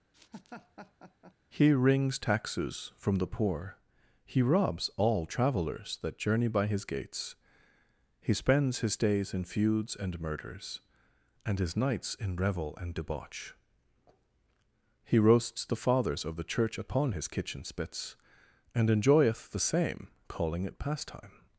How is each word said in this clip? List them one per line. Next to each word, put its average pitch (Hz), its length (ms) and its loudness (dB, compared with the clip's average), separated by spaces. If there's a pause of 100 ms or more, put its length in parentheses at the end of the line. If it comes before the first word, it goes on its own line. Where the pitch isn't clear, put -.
(1500)
He 151 180 6
wrings 135 460 4
taxes - 800 -4
from 98 200 0
the 90 120 0
poor; 95 480 -4 (480)
he - 180 0
robs 127 540 2
all 101 300 2
travelers 95 720 -2
that 80 180 -4
journey 113 320 0
by 107 180 2
his 104 200 -2
gates; - 500 -8 (840)
he 123 100 0
spends 131 460 2
his 110 180 -2
days 101 380 0
in 92 100 -2
feuds 107 500 0
and 87 280 -6
murders, 78 580 -8 (640)
and 101 140 0
his 90 180 0
nights 117 380 0
in 92 240 -4
revel 90 400 0
and 85 160 -6
debauch; - 600 -8 (1500)
he 117 160 6
roasts 113 460 6
the - 100 -2
fathers 120 480 0
of 80 140 -6
the 82 120 -8
church - 280 -2
upon 131 340 -2
his 80 160 -6
kitchen - 380 -6
spits, - 500 -10 (580)
and 117 160 2
enjoyeth 113 640 4
the - 80 -6
same, - 540 -2 (160)
calling 85 360 -2
it - 140 -8
pastime. - 680 -10 (100)